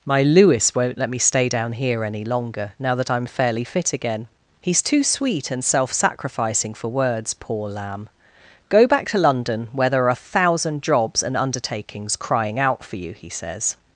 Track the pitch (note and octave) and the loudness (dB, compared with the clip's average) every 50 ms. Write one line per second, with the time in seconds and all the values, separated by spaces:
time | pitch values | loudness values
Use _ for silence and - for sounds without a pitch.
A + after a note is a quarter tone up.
0 | _ C#3+ C#3 C3+ C#3 C#3+ D3+ F3+ G3+ F#3 C3 A2 - - - B2+ B2 B2 B2 - | _ 0 2 4 4 6 8 8 8 8 6 4 2 0 0 0 0 0 0 -2
1 | C3 A2+ B2+ A#2+ - - - C3+ B2+ B2 B2+ A#2 A2+ A#2 A#2 A2+ C3+ B2+ A#2 A2+ | -2 -2 -2 0 -2 2 2 2 2 2 0 -2 -2 -2 -4 -2 0 0 0 0
2 | A2 G#2+ G#2+ G#2+ G#2+ A2+ B2 B2 A#2+ A#2 A2 G#2+ G#2 G2 - - C3 C3 B2+ B2 | -2 -4 -4 -6 -4 -2 -2 -2 -2 -4 -6 -6 -8 -8 -8 -4 -2 0 0 0
3 | B2+ - B2+ B2 B2 A#2+ - - C3 A#2+ A2+ A#2 A#2+ - - F3+ E3 - - C3 | 0 0 0 -2 -2 -4 -2 0 0 0 0 -2 -4 -2 -4 -2 -2 -2 -4 -4
4 | - A#2 A2 G#2+ A2+ - _ _ _ _ _ _ - F3+ F3 - - - D4 D4 | -4 -4 -4 -4 -6 -12 _ _ _ _ _ _ -4 0 0 0 0 2 0 2
5 | C#4 - - - C#4 C4+ G#3+ C#3+ - - C3 B2+ B2+ - - C3+ C3 B2 - - | 2 0 -2 -2 -2 -2 -2 -4 -4 -4 -6 -4 -2 0 2 2 0 0 -2 0
6 | - F3 - - - C3 - - A#2 A2 G#2+ - - A2 G#2+ - - A2+ A#2+ C3+ | 0 0 0 -2 -8 -8 -4 -2 -2 -2 -2 -2 -4 -4 -8 -6 -8 -4 -2 0
7 | C3+ B2+ A#2 A2+ A2+ - - _ - - A#2 G#2+ G#2 G#2 G2+ G#2 G2+ G2+ G2 G2+ | 0 0 0 -2 -4 -8 -10 _ -6 -6 -4 -4 -4 -6 -6 -8 -8 -8 -8 -10
8 | G#2+ - _ _ _ _ _ - - - - _ _ _ - G#3 A#3+ B3 C#4+ - | -12 -14 _ _ _ _ _ -20 -20 -20 -20 _ _ _ 6 6 8 6 4 0
9 | - - - G3+ E3+ D3 C3+ B2+ A#2+ - A2+ A2 A#2 G#2+ B2 C3+ B2+ B2+ C3+ C3 | 0 -2 0 4 4 4 4 2 0 -2 -2 -4 -4 -6 -2 0 2 2 4 2
10 | B2+ B2 B2 - - - - F#3+ F#3 F3 E3+ D#3+ - E3 D3+ D3 - D#3+ D3+ B2 | 2 2 0 0 -6 -4 0 2 2 2 2 0 -2 -4 -4 -4 0 2 4 4
11 | A2+ A2 - - - - C3 A2+ C3 C3+ B2 B2+ - - B2 G#2+ G#2 - - G#2 | 2 2 -2 -4 -2 -2 -2 -2 -2 -2 -4 -6 -6 -6 -8 -8 -8 -10 -12 -10
12 | G#2 G#2 - - - - C#3 A#2 A2 G#2+ G#2+ B2+ C3+ C3 B2 - - - - F#2+ | -8 -8 -8 -8 -2 -2 0 0 0 -2 0 0 0 0 0 -2 -6 -12 -10 -8
13 | F2 E2 F2 - - E2+ - - E2+ E2+ E2 G2+ - - - _ _ _ _ | -8 -10 -10 -12 -14 -14 -12 -10 -8 -10 -8 -4 -6 -6 -6 _ _ _ _